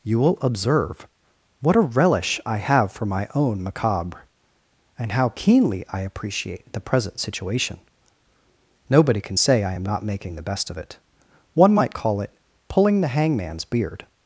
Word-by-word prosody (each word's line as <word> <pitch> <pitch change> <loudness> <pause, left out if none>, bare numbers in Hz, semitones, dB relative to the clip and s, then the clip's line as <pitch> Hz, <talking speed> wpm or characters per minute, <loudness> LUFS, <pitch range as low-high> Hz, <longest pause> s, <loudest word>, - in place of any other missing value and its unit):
You 115 +1 0
will 165 +9 +3
observe 120 -8 -1 0.5
what 165 +6 +3
a 230 - +7
relish 165 - +2
I 110 -2 -3
have 125 -2 +2
for 110 - -7
my 100 0 -3
own 125 -10 0
macabre, 95 -3 -4 0.7
and 115 -4 -6
how 130 +1 +2
keenly 200 - +3
I 95 - -5
appreciate 100 +1 -8
the - - -5
present - - -2
situation. - - -3 1.1
Nobody 135 -7 +5
can 95 - -9
say 125 +2 +5
I 95 -1 -4
am 90 0 -7
not 105 +2 -4
making 100 -4 -7
the 85 - -12
best 100 +2 -3
of - - -13
it. - - -13 0.6
One 190 +5 +7
might 210 - +2
call 105 -2 -2
it 100 - -8 0.4
pulling 200 +1 +4
the 165 - 0
hangman's 115 - -1
beard. 115 +1 -4
110 Hz, 165 wpm, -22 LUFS, 95-145 Hz, 1.1 s, a